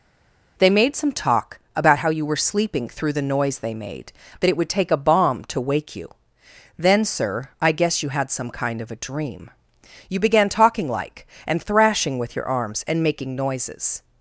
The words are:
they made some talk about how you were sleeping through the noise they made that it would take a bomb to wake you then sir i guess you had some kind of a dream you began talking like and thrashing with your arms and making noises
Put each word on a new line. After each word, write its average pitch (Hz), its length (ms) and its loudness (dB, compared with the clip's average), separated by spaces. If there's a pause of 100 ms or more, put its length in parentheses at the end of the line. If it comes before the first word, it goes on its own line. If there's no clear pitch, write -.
(580)
they 190 120 6
made 220 260 2
some 294 160 -2
talk - 460 -2 (160)
about 151 240 4
how 165 100 -2
you 160 160 -2
were 151 120 -2
sleeping 202 520 -2
through 151 240 -4
the 143 80 -2
noise 139 380 0
they 113 160 -6
made 101 380 -12 (280)
that 185 80 4
it 156 80 2
would 165 120 0
take 190 220 0
a 160 60 4
bomb 143 480 2
to - 160 -4
wake 143 340 -2
you 85 140 -10 (680)
then 196 260 4
sir 117 440 -4 (120)
i 165 100 4
guess 165 300 0
you 147 80 -4
had 135 220 -4
some 120 180 -6
kind 117 320 -6
of 113 100 -10
a 117 60 -10
dream 135 540 -8 (580)
you 185 100 -4
began 208 300 4
talking 220 400 4
like - 380 -6 (180)
and 165 160 0
thrashing 208 580 2
with 120 160 -6
your - 100 -6
arms 117 420 -4
and 160 160 0
making 139 320 -2
noises - 680 -6 (180)